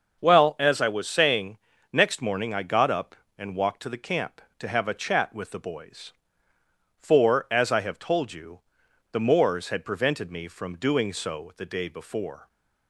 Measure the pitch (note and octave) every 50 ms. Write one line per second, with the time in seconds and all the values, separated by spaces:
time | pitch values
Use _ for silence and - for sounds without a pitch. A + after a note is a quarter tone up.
0 | _ _ _ _ - E3 F3 E3 D3+ D3+ - - C#3+ D3 C#3 - B2+ A2 G#2 G#2
1 | G2 - - E3+ D#3+ D3 B2+ A2 F#2+ G2 A2 _ _ _ _ _ _ _ - D3
2 | G3+ G3+ - - - G#2+ G2 F#2+ A2 A#2 G#2 G2+ G2 F2+ A2 A2 C3 C#3 G#2+ F2
3 | F#2+ _ - _ _ _ _ - G2+ G2+ F#2 F#2 F#2+ G2+ - _ - B2 A#2+ A#2+
4 | - - F#3 D#3+ G#2 - _ - - _ _ _ - - A#2 A#2 G#2 G#2+ G2+ -
5 | - - G3 D#3 G#2 - - G#2+ F#2+ - - F#2 - F#2 E2 D2+ D#2 - - -
6 | - - _ _ _ _ _ _ _ _ _ _ _ _ _ _ _ _ _ _
7 | - - D#3 C#3+ A#2 A2+ A#2+ C3+ - _ A2+ A#2+ B2 - A#2+ A2 G2 G#2 F2 _
8 | - - E3+ F3 C#3+ G#2 F2+ D#2+ D#2 E2 F2 _ _ _ _ _ _ _ _ _
9 | _ _ - A2+ A2+ A#2+ D3+ F3 D3 G#2 F2+ F2 - - G#2+ F#2 - - E2+ D#2+
10 | A#2+ C#3 D3+ - G2+ E2+ F2 E2+ E2+ E2 - - G2 F#2 F2 E2 B2 C3+ D3 C3+
11 | A2+ G2+ F2+ - - F#2 D#2+ D2+ E2 F2 _ _ F#2 E2+ - F#2 F2+ E2 D2+ D#2+
12 | - - - A2 G2 E2 C#2+ C#2+ - _ _ _ _ _ _ _ _